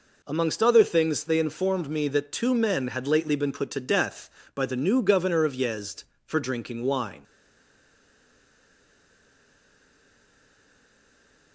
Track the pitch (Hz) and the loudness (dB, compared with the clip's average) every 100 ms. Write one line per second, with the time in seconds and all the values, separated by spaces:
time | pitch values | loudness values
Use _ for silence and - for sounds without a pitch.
0 | _ _ - 156 165 - 226 226 - 170 | _ _ -6 -2 -2 2 6 6 6 4
1 | 160 147 - 160 156 - 190 190 147 156 | 2 0 0 0 0 -2 -2 0 -2 -2
2 | 147 143 143 - 247 247 220 160 127 127 | 0 0 -2 -4 0 2 2 0 -2 -4
3 | 135 156 160 147 143 135 139 139 127 151 | 0 0 2 -2 -2 -4 -6 -6 0 0
4 | 113 - - - - - 131 127 160 254 | 0 -6 -20 -20 -14 -6 -4 0 0 2
5 | 185 190 180 170 156 127 123 110 101 - | 2 2 2 0 0 0 -2 -2 -10 -14
6 | - _ _ 160 123 123 107 117 123 135 | -20 _ _ -4 -2 -6 -6 -6 -2 -2
7 | 107 85 - _ _ _ _ _ _ _ | -4 -12 -20 _ _ _ _ _ _ _
8 | _ _ _ _ _ _ _ _ _ _ | _ _ _ _ _ _ _ _ _ _
9 | _ _ _ _ _ _ _ _ _ _ | _ _ _ _ _ _ _ _ _ _
10 | _ _ _ _ _ _ _ _ _ _ | _ _ _ _ _ _ _ _ _ _
11 | _ _ _ _ _ | _ _ _ _ _